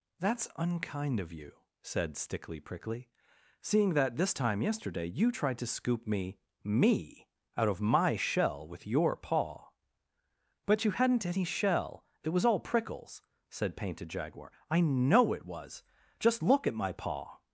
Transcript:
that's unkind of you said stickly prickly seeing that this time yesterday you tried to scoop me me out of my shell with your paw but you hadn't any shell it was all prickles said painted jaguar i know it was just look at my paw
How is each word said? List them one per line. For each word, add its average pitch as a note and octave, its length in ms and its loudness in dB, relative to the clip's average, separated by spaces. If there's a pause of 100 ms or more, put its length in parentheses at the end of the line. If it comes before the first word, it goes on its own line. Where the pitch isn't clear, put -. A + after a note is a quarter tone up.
(180)
that's G#3+ 360 0
unkind D3 640 -2
of E2+ 120 -4
you D2+ 300 -12 (220)
said E2 340 -4
stickly - 420 -8
prickly A2 500 -8 (520)
seeing G3+ 320 2
that C3+ 220 2
this C#3+ 180 0
time G#2+ 300 2
yesterday G#2 440 -2
you C#3 240 2
tried C3+ 280 -2
to A#2+ 80 -4
scoop - 420 -2
me G2 320 -2 (240)
me A2 640 2 (300)
out A2+ 100 4
of F#2+ 140 0
my C3+ 340 4
shell E2 500 0
with F2 220 -10
your C#3 260 2
paw - 600 -4 (920)
but G#3+ 200 2
you G3+ 60 4
hadn't B3+ 340 2
any F3 180 0
shell E3+ 640 0 (180)
it D#3 60 0
was F3+ 160 2
all A3 160 4
prickles - 600 -4 (280)
said F#2 260 -4
painted F2+ 320 -6
jaguar D#2 460 -8 (160)
i E3+ 100 2
know C#3+ 540 4
it E2 100 -6
was E2+ 400 -10 (340)
just A3+ 240 2
look F3+ 240 4
at A#2+ 80 0
my G2 200 -2
paw - 460 -6 (140)